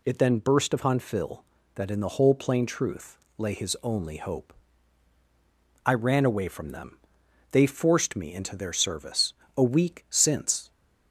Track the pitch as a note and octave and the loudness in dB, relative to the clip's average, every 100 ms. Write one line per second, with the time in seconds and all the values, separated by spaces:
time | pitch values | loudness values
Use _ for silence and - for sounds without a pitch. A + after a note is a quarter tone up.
0 | - B2+ B2+ A#2 C3+ C#3+ - D3 C3+ B2+ | -4 2 4 4 4 2 2 0 0 0
1 | - G#2 D#2+ - _ _ _ - G2 G#2 | -2 -4 -4 -8 _ _ _ -8 -4 -4
2 | G2 - C3+ C3+ - B2 A#2+ - B2 - | -4 4 4 4 0 -2 -2 -4 -6 -6
3 | - _ _ - G#2+ G2 G2+ - A#2+ G#2+ | -16 _ _ -8 -6 -6 -6 -6 -4 -4
4 | D#2+ D#2 - D2 - - _ _ _ _ | -4 -8 -8 -8 -10 -20 _ _ _ _
5 | _ _ _ _ _ _ _ _ - B2 | _ _ _ _ _ _ _ _ -2 0
6 | A#2+ C#3 C3+ G#2 F#2 - D2+ C2 - - | 2 2 2 0 -4 -8 -12 -12 -14 -20
7 | _ _ _ _ _ C3 C#3 - E3 E3 | _ _ _ _ _ 4 4 4 2 2
8 | - G#2 D2+ F2+ F#2+ F#2 F#2+ - - D#2+ | 0 -6 -8 -10 -10 -8 -6 -2 -2 -4
9 | D2 - - _ _ - B2 D3 F3 - | -6 -2 -2 _ _ 2 4 4 0 -4
10 | _ - - B2 - - - _ _ _ | _ 2 2 2 -2 -4 -6 _ _ _
11 | _ | _